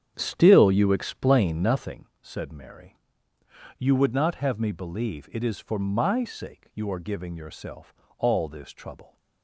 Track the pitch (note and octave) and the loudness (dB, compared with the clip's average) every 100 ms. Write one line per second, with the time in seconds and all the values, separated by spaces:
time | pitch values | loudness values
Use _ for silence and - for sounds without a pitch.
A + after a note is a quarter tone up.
0 | _ - - - C#3+ C#3 G2+ G2 G2+ G2 | _ -12 -12 4 8 10 8 6 4 2
1 | - - B2+ C3+ F#2 D#2+ G2 C3 - B1+ | -2 -4 2 4 2 0 0 0 -4 -14
2 | - _ - G2+ D#2 D2 C2+ G#2+ - _ | -18 _ -14 -10 -10 -12 -16 -18 -20 _
3 | _ _ _ _ _ - - _ B2+ C3 | _ _ _ _ _ -20 -20 _ 0 4
4 | C3+ B2+ D#3+ - C#3 G#2+ A2 F2 F2+ F#2 | 2 2 -2 -2 -4 -2 -4 -4 -8 -4
5 | A#2+ D2+ - A#2 A#2 G#2 - G#2 G2 G2+ | -6 -6 -8 -4 -4 -4 -6 -4 -2 0
6 | D#3 A#3+ A#3+ - F#2 - _ - G#2 F2+ | 0 -2 -4 -10 -12 -14 _ -8 -6 -4
7 | F2 G2 F2 E2 D#2 - F2 D2+ - _ | -4 -6 -6 -8 -10 -12 -12 -12 -18 _
8 | _ _ A#2+ G#2 D#2+ D2+ - - - - | _ _ -2 0 -4 -10 -14 -14 -16 -16
9 | - _ _ _ | -20 _ _ _